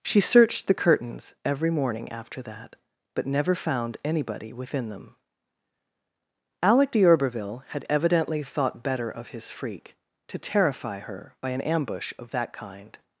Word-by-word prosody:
She 210 - +5
searched 235 +3 +6
the 195 - +6
curtains 140 -10 +1
every 145 +4 +1
morning 130 -8 -2
after 115 +3 -9
that, 110 -1 -13 0.4
but - - -3
never 145 +7 +1
found 120 -8 -3
anybody 150 -7 -3
within 125 -1 -5
them. 105 - -13 1.5
Alec 255 +8 +6
d'Urberville 135 - +3
had 145 - -6
evidently 160 0 +2
thought 135 -3 -3
better 130 -4 -2
of - - -11
his - - -9
freak - - -9 0.3
to - - -6
terrify 145 - 0
her 100 -1 -12
by 130 - -3
an 130 +1 -3
ambush 155 -4 -2
of - - -13
that - - -3
kind. - - -13
135 Hz, 145 wpm, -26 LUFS, 120-165 Hz, 1.5 s, searched